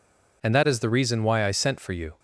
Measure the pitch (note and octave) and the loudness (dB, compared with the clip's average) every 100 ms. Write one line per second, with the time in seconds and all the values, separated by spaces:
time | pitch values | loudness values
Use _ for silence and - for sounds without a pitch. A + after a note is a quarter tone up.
0 | _ _ _ _ A2+ B2+ D3+ B2 A2+ B2 | _ _ _ _ 2 4 2 0 0 0
1 | B2 A#2 A2 A2+ G2+ G2+ C#3 C3+ - F2+ | 0 0 0 2 0 0 -2 -4 -6 -6
2 | D#2 - | -8 -10